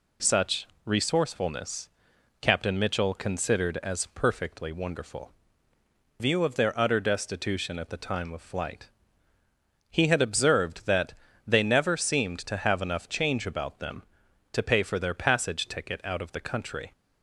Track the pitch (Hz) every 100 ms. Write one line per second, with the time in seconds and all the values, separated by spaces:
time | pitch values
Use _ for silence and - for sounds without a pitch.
0 | _ _ - 104 95 - - _ - 107
1 | - 165 160 - 90 71 - - - _
2 | _ _ _ _ - 98 107 95 104 -
3 | 98 95 104 92 - 104 90 82 95 92
4 | - - 127 - 104 - 80 80 90 82
5 | - - 64 _ _ _ _ _ _ _
6 | _ _ 120 175 160 127 110 - 117 113
7 | 101 101 - 95 - 95 - 87 82 87
8 | - 92 85 82 - 92 80 - - _
9 | _ _ _ _ _ _ _ _ _ -
10 | 160 160 120 107 139 127 87 - - 95
11 | 87 - _ _ - 110 104 127 160 165
12 | - 147 98 85 - 101 110 95 90 85
13 | - - 156 127 98 78 69 _ 71 -
14 | - _ _ _ _ - - 113 98 98
15 | 90 85 - 123 - 82 - - - 82
16 | 95 90 82 - - 117 - - - _
17 | _ _